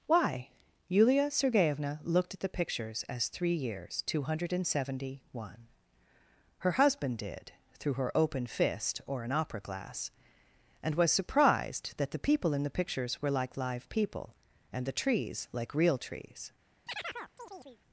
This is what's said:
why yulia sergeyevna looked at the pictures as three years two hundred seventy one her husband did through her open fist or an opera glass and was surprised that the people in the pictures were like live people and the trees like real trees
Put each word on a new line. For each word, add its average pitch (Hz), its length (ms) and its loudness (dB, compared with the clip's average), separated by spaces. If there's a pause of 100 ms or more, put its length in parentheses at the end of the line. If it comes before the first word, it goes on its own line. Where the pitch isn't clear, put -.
why 226 420 2 (380)
yulia 262 440 6
sergeyevna 156 720 2
looked 175 300 0
at - 80 -10
the 185 80 -2
pictures - 580 -4
as - 220 -4
three 175 260 0
years 110 500 -6
two 151 180 -2
hundred 165 440 -2
seventy 135 720 -4
one 110 300 -10 (920)
her 180 140 0
husband 143 440 2
did 92 340 -8 (280)
through 139 160 -2
her 131 180 -2
open 151 320 2
fist 110 640 -2
or 131 160 -4
an 117 80 -4
opera 143 300 -2
glass - 500 -8 (720)
and 147 100 0
was 165 160 4
surprised 185 840 2
that - 160 0
the 147 80 -4
people - 340 2
in 143 100 0
the 143 60 0
pictures - 520 -4
were 143 100 0
like 131 240 0
live 127 320 -4
people - 480 -2 (380)
and 127 120 -2
the 135 60 -2
trees - 600 -2
like 120 200 -4
real 156 240 4
trees - 540 -12 (1400)